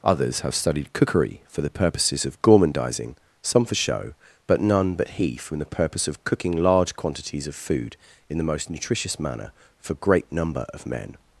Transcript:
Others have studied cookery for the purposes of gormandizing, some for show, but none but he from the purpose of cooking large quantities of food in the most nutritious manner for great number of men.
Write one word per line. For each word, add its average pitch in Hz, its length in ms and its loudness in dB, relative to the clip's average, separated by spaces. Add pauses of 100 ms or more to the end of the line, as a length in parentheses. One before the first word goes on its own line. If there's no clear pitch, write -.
Others 67 360 2
have 69 160 -4
studied 73 380 -2
cookery - 540 2
for - 140 -6
the 73 80 -4
purposes - 560 0
of 67 160 -6
gormandizing, 67 720 4 (260)
some 120 240 2
for 104 100 -4
show, 53 380 -4 (340)
but 87 120 2
none 95 360 2
but 85 160 -2
he 73 260 -4
from - 220 -8
the 76 60 -4
purpose - 420 -2
of 76 160 -8
cooking 85 340 -2
large 92 380 4
quantities 73 520 -6
of 73 80 -10
food 62 420 -4 (320)
in 78 80 -4
the 82 60 -2
most 78 260 -4
nutritious - 500 -6
manner 58 340 -6 (260)
for - 140 -8
great 92 380 2
number 80 420 -2
of - 120 -16
men. 58 320 -8 (240)